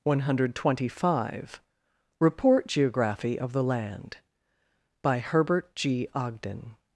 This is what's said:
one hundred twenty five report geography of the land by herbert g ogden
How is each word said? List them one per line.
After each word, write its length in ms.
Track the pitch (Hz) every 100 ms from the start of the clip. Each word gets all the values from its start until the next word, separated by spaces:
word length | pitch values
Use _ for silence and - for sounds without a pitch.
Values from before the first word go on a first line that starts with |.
one 180 | - 139
hundred 340 | 139 135 127
twenty 640 | - 151 131 123 - 180 147
five 420 | 110 - 104 - _ _ _ _ _ _
report 460 | 160 - 262 262
geography 720 | - 151 135 127 110 101 120 120
of 160 | 127
the 100 | 135
land 540 | 127 123 107 95 - - _ _ _ _ _ _ _ _
by 160 | 143 123
herbert 560 | - 160 156 180 -
g 320 | - 143 123 -
ogden 600 | 135 123 113 101 101 117 110 _